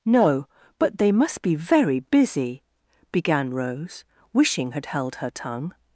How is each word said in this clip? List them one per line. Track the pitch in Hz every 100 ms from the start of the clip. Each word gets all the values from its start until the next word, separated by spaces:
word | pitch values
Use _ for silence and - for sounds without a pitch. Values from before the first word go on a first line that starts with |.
"No, | 226 240 185 135 139 _ _ _
but | - 196
they | 208
must | 208 311 -
be | 180
very | 156 165 320 196 131
busy," | - 285 262 147 123 127 _ _ _ _ _
began | 185 170 151 131
Rose, | 127 127 127 170 - _ _ _
wishing | 240 302 - 127
had | 143 -
held | 147 131
her | - 127
tongue. | - 131 120 160 - _